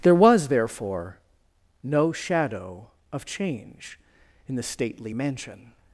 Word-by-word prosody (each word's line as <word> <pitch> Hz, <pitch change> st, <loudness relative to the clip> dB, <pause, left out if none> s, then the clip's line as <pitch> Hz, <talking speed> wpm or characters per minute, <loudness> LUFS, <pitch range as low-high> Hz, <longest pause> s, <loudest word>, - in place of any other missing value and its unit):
There 175 Hz, -1 st, +8 dB
was, 215 Hz, -3 st, +8 dB
therefore, 100 Hz, -8 st, -2 dB, 0.6 s
no 150 Hz, +4 st, +2 dB
shadow 110 Hz, -, -4 dB, 0.2 s
of 140 Hz, -, -8 dB
change 160 Hz, -, -8 dB, 0.5 s
in 135 Hz, -, -6 dB
the 120 Hz, -, -4 dB
stately 115 Hz, -2 st, -6 dB
mansion. 125 Hz, -1 st, -7 dB
130 Hz, 110 wpm, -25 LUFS, 110-155 Hz, 0.6 s, There